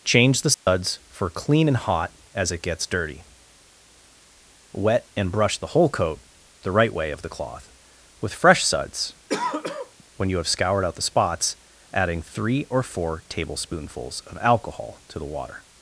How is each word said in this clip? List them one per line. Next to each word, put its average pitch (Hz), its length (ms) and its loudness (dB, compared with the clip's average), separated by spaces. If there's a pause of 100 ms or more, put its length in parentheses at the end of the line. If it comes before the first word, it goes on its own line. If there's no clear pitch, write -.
Change 131 380 6
the 156 80 2
suds 92 500 2 (100)
for 95 200 -4
clean 151 380 2
and 135 100 4
hot 90 340 0 (220)
as 95 180 -2
it 85 120 -6
gets 85 240 -4
dirty. 78 360 -4 (1500)
Wet 110 420 0
and 95 160 0
brush 104 280 0
the 90 80 -8
whole 160 220 4
coat, 80 300 -2 (440)
the 98 80 -2
right 110 200 4
way 78 200 -4
of 73 120 -8
the 85 80 -8
cloth, 60 400 -10 (520)
with - 120 -4
fresh 175 300 6
suds, - 520 -2 (1000)
when 95 120 0
you 92 80 2
have 82 100 -2
scoured 95 360 2
out 87 120 -2
the - 60 -10
spots, - 540 0 (380)
adding 87 280 0
three 113 480 -4
or 127 140 0
four 82 460 -4
tablespoonfuls 73 1000 -8
of 90 140 -14
alcohol - 680 -10
to - 120 -12
the 76 60 -8
water. 69 380 -12 (180)